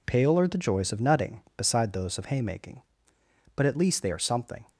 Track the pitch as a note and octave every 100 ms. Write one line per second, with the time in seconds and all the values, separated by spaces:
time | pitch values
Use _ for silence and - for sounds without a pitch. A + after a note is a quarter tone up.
0 | - B2 C3+ E3+ F3+ F#3 B2 F#2+ F#2+ G#2
1 | B2+ D3+ - A2 _ - G2+ A#2+ A2+ F#2+
2 | F#2 - G2 C#3 A2 F2 - B2+ _ _
3 | _ _ _ _ _ - C#3 C#3+ F#3 -
4 | G2 E2 - A#2+ A#2+ - -